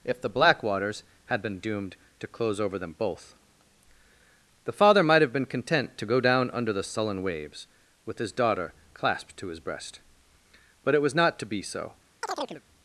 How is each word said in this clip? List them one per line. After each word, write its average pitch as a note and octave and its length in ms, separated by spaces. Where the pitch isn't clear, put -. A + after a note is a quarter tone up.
If - 180
the A#2+ 80
black D3 340
waters G2+ 400
had A2+ 180
been G2+ 180
doomed G2+ 360
to - 80
close G#2+ 320
over G2 180
them F2 160
both, F#2 400
the A#2+ 80
father G#3 300
might D#3 200
have B2+ 100
been C3+ 140
content C3 520
to - 80
go B2 140
down B2+ 320
under A2+ 200
the G2 120
sullen G#2 380
waves, D#2 440
with A2 120
his A2 140
daughter F#2 420
clasped - 440
to G2+ 100
his D#2+ 120
breast. - 400
But C3+ 100
it D3 80
was D3 120
not E3+ 260
to A#2+ 60
be G2+ 160
so. - 320